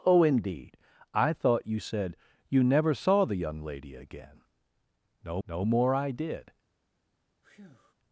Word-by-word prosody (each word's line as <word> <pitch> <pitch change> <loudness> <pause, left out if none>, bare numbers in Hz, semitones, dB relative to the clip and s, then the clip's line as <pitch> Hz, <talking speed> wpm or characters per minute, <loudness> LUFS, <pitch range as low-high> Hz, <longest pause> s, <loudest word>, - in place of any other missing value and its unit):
"Oh, 180 -2 +7
indeed! 100 - -1 0.4
I 155 - +3
thought 120 -7 +1
you 110 0 -3
said 100 -7 -5 0.3
you 135 -1 +4
never 150 +4 +4
saw 195 - +3
the 105 - -3
young 80 -4 -5
lady 70 -2 -11
again." 65 +1 -17 0.8
"No 90 +3 -6
no 90 +4 -4
more 120 +3 +3
I 140 0 -1
did. 155 +5 -8
115 Hz, 135 wpm, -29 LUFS, 85-140 Hz, 0.8 s, Oh